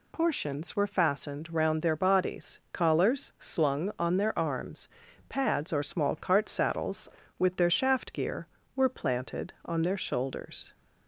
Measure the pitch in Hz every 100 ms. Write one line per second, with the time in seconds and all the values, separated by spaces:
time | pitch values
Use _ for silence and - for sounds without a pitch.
0 | _ - 330 - 147 139 165 - 202 -
1 | 160 139 - 143 165 165 156 156 165 156
2 | 185 190 135 65 - - _ - 165 156
3 | 196 262 - _ - - 151 139 185 -
4 | 170 185 214 - 160 131 131 156 - -
5 | - - - 269 254 139 160 147 143 -
6 | 143 151 - 196 214 - 139 - 80 196
7 | - - - _ 185 180 175 - 262 262
8 | - - 131 - 165 _ _ - 262 -
9 | 147 123 127 - 170 - - 165 165 196
10 | - 131 135 - - - - _ _ _